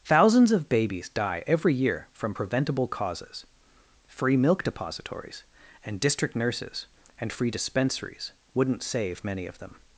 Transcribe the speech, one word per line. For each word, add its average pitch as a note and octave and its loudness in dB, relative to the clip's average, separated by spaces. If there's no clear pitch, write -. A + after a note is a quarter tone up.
Thousands G#3+ 6
of F#3 0
babies G#2 0
die F#2+ -2
every D#3+ 2
year B2 0
from G#2+ -6
preventable B2+ -2
causes. - -8
Free C3 0
milk D3 4
depositories - -10
and G#2 -8
district - -2
nurses - -4
and A2 -4
free A#2+ -2
dispensaries - -4
wouldn't C3 0
save G2+ -4
many F#2+ -4
of - -14
them. - -18